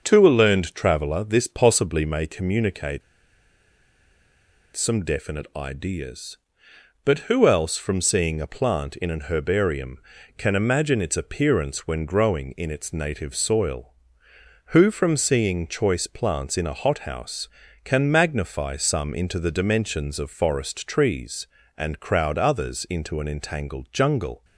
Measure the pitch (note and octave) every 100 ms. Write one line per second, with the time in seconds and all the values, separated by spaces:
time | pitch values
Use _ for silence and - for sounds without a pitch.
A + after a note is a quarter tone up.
0 | - G#3 F#3 A#2 G#2+ F#2+ E2+ - F#2+ D#2
1 | D2 D#2+ G#2+ A2 - - A#2+ - F2+ D#2+
2 | D2+ D#2 D#2+ - F#2 G#2 G#2+ - D2 C#2
3 | _ _ _ _ _ _ _ _ _ _
4 | _ _ _ _ _ _ _ - - A2+
5 | D#2 C#2+ - D2+ C#2+ D2+ C2+ C#2 E2+ F2+
6 | C2 - - - _ _ - - _ _
7 | - D3 - B3+ G3 F#2 D#2+ - - F#2+
8 | - G2+ E2 D#2 D2 - B2+ E2 D2 -
9 | F2 D#2+ D2+ D#2+ D2 G2 F#2+ C#2+ B1+ B1+
10 | _ - - - - G2 A2+ C3+ D3+ A#2+
11 | E2+ F2 - - D3 G#2+ C#2+ - - D#2+
12 | D#2 F#2+ A2 E2 C2 - E2+ D2 - E2
13 | D2 D2 D2+ - - A2 F2 B1+ - _
14 | _ _ _ - - _ - D#3 G3+ -
15 | F3 D3+ - B2 G#2 F2 E2+ - G#2 F2
16 | - - A2+ D2 C2+ - E2 C2+ C3+ D3
17 | - B1 - - - _ - _ - C3
18 | C#3+ D#3 E3+ C3 E2 - C#2+ C#2 - D#2+
19 | D2 B1 F2+ F2+ E2+ E2 G2 A2 G#2 D#2+
20 | C#2+ D2 C#2+ - E2+ C#2 C2 - - -
21 | C#3 C#2 A1+ - - _ _ - D#2 D#2
22 | - F#2 D#2 D#2 B2 B2+ B1+ B1 - F2
23 | D2+ D#2 D2+ D2 - D2+ C#2+ C#2 B1+ -
24 | C#3 C#3 C#2+ A#1 _